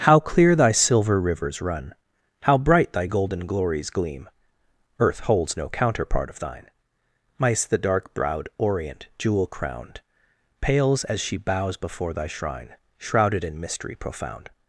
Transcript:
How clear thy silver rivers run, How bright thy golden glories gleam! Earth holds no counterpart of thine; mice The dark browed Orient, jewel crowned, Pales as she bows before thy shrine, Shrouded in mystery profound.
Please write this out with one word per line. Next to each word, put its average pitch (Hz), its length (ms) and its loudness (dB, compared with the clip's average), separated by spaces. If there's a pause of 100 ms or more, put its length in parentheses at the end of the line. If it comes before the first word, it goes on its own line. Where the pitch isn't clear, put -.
How 156 140 8
clear 175 360 4
thy 131 160 6
silver 107 500 4
rivers 80 400 -2
run, 80 320 -6 (480)
How 143 160 4
bright 156 340 4
thy 90 140 -2
golden 92 420 -2
glories 87 440 -2
gleam! 76 400 -6 (680)
Earth 110 220 2
holds 87 380 0
no 73 100 -6
counterpart - 640 0
of - 100 -18
thine; 65 280 -12 (720)
mice 123 280 0
The 107 120 0
dark 95 360 -2
browed 76 340 -2 (100)
Orient, 90 600 -4
jewel 101 280 0
crowned, - 540 -10 (600)
Pales 139 420 2
as 107 160 -4
she - 160 -6
bows 95 400 -2
before 85 380 -6
thy 78 140 -6
shrine, 65 480 -10 (220)
Shrouded 104 460 0
in 78 160 -8
mystery - 340 -8
profound. - 560 -12 (180)